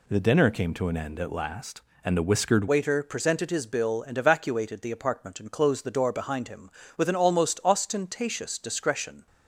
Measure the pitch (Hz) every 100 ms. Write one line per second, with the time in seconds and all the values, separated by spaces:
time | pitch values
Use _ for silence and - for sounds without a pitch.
0 | _ 101 101 156 127 - 87 78 90 82
1 | 78 78 85 85 78 87 - - _ _
2 | - 87 82 104 - 110 101 147 143 143
3 | 143 127 160 165 170 170 113 127 113 113
4 | 127 127 131 160 - 117 110 104 120 117
5 | 135 117 95 - 107 - 147 131 131 131
6 | 127 113 120 135 117 98 - - - -
7 | 165 185 180 175 160 - 180 196 - 208
8 | 185 - 240 - - - 117 - 156 139
9 | - 73 _ _